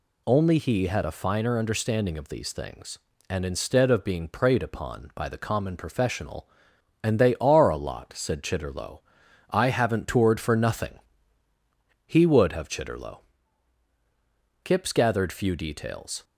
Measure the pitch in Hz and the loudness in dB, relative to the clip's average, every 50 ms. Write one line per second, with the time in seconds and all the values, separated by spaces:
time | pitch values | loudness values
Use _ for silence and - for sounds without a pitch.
0 | _ _ _ _ _ 117 120 147 160 165 165 151 - 131 117 92 92 87 95 104 | _ _ _ _ _ 2 4 4 6 4 4 2 2 0 0 0 0 0 0 -2
1 | 82 80 - - - 95 101 107 110 120 120 113 110 107 107 - - - 113 110 | -2 -4 -6 -4 -4 -2 -2 0 -2 -2 -2 -2 -2 -2 -4 -4 -2 -2 -2 -2
2 | 104 90 80 76 71 - - 57 58 - - - 60 50 50 - - - - _ | -2 -2 -4 -6 -8 -10 -12 -10 -10 -10 -8 -8 -10 -10 -12 -16 -16 -16 -18 _
3 | _ _ _ _ _ _ 92 92 90 92 90 - - - - 127 131 127 123 101 | _ _ _ _ _ _ -4 -4 -2 -4 -4 -4 -4 2 4 4 4 4 4 2
4 | - 101 92 85 82 80 - - 127 127 131 107 85 - - - 73 64 57 53 | 0 -4 -4 -4 -6 -10 -4 0 2 2 2 2 -2 -6 -10 -10 -10 -10 -10 -14
5 | - - _ - 76 69 - - - - 107 104 98 95 90 - - 82 - - | -16 -18 _ -8 -8 -8 -8 -10 -6 -4 -4 -4 -4 -6 -8 -10 -12 -8 -2 -2
6 | 123 117 - - 78 - - - _ _ _ _ _ _ _ _ _ _ _ _ | -2 -2 -2 -6 -10 -10 -12 -14 _ _ _ _ _ _ _ _ _ _ _ _
7 | - 110 110 110 127 123 120 - 117 139 151 160 143 95 78 73 71 69 62 60 | -2 -2 2 4 4 4 4 2 4 6 6 8 6 6 2 0 -4 -6 -8 -8
8 | - _ - - - - 82 73 - - 92 80 73 71 67 - 55 50 - - | -12 _ -14 -12 -6 -6 -6 -6 -4 -6 -6 -4 -6 -8 -10 -10 -12 -12 -14 -20
9 | _ _ _ _ _ _ _ _ _ _ - 104 117 135 123 - 120 110 113 107 | _ _ _ _ _ _ _ _ _ _ 0 2 2 2 2 0 0 0 0 -4
10 | - - - 127 113 110 110 107 - - 117 113 113 113 110 - - - - - | -4 0 2 4 6 6 4 2 2 0 2 4 2 2 0 -2 -8 -10 -10 -20
11 | _ _ _ _ _ _ _ _ _ _ _ _ _ _ _ _ _ _ _ _ | _ _ _ _ _ _ _ _ _ _ _ _ _ _ _ _ _ _ _ _
12 | _ _ - 160 170 170 151 123 98 85 - 82 76 - - - - - 60 60 | _ _ 4 4 6 6 6 6 4 4 0 -6 -8 -8 -8 -10 -8 -10 -10 -12
13 | 60 55 50 - _ _ _ _ _ _ _ _ _ _ _ _ _ _ _ _ | -12 -14 -14 -16 _ _ _ _ _ _ _ _ _ _ _ _ _ _ _ _
14 | _ _ _ _ _ _ _ _ _ _ _ _ _ - 180 185 - - - - | _ _ _ _ _ _ _ _ _ _ _ _ _ 0 0 0 0 -2 2 2
15 | 120 117 101 98 95 82 - - 101 95 90 - 82 78 76 - - 58 - 50 | 2 4 4 2 -2 -2 -4 -4 -2 -2 -2 -2 -6 -8 -8 -10 -10 -12 -12 -12
16 | - - - - _ _ _ | -12 -12 -12 -14 _ _ _